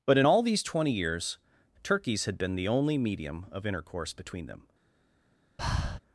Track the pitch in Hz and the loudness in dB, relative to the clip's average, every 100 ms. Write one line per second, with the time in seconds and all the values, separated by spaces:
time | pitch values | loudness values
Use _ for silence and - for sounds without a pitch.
0 | - 139 143 202 240 208 - 165 156 110 | 6 6 8 6 4 0 0 0 0 0
1 | 82 85 - - _ _ _ _ - 196 | 0 -2 -6 -10 _ _ _ _ -2 0
2 | - 104 - 92 92 92 95 127 147 147 | 0 -2 -2 -2 -2 0 0 0 0 0
3 | 117 90 73 82 95 98 104 90 78 90 | -2 -4 -6 -10 -10 -8 -4 -6 -6 -8
4 | 78 - - 90 71 - _ _ _ _ | -8 -10 -12 -10 -12 -14 _ _ _ _
5 | _ _ _ _ _ - - - - - | _ _ _ _ _ -6 -2 -2 -2 -8
6 | _ | _